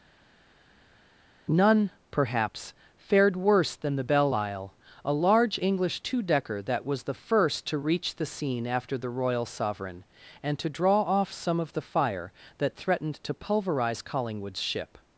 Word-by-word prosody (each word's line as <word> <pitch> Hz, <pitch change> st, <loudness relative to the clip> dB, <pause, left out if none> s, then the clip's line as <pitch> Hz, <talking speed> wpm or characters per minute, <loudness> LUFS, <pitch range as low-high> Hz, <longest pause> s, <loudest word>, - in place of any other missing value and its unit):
None, 205 Hz, +4 st, +6 dB, 0.2 s
perhaps, 120 Hz, -7 st, -1 dB, 0.2 s
fared 200 Hz, -1 st, +4 dB
worse 190 Hz, -2 st, +4 dB
than 145 Hz, -2 st, -3 dB
the 135 Hz, -1 st, -2 dB
Belle 145 Hz, 0 st, +3 dB
Isle, 100 Hz, -2 st, -4 dB, 0.3 s
a 145 Hz, -, 0 dB
large 205 Hz, +7 st, +4 dB
English 185 Hz, -2 st, 0 dB
two 255 Hz, -2 st, -1 dB
decker 140 Hz, -, 0 dB
that 120 Hz, +4 st, -3 dB
was 140 Hz, -3 st, -3 dB
the 140 Hz, -, -4 dB
first 205 Hz, -, +1 dB
to 150 Hz, -, -1 dB
reach 160 Hz, +5 st, -1 dB
the 160 Hz, -, -3 dB
scene 130 Hz, -5 st, -4 dB
after 125 Hz, +2 st, -2 dB
the 125 Hz, 0 st, -6 dB
Royal 125 Hz, -1 st, -1 dB
Sovereign, 95 Hz, -5 st, -6 dB, 0.4 s
and 145 Hz, 0 st, -2 dB
to 165 Hz, -, -3 dB
draw 190 Hz, +8 st, +3 dB
off 195 Hz, 0 st, +1 dB
some 170 Hz, -1 st, -1 dB
of 165 Hz, -2 st, -5 dB
the 155 Hz, -, -3 dB
fire -, -, -1 dB, 0.3 s
that -, -, -1 dB
threatened 155 Hz, -5 st, -1 dB
to 150 Hz, -, -6 dB
pulverize 145 Hz, -, -1 dB
Collingwood's 105 Hz, -7 st, -5 dB
ship. -, -, -4 dB
145 Hz, 155 wpm, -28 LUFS, 120-185 Hz, 0.4 s, None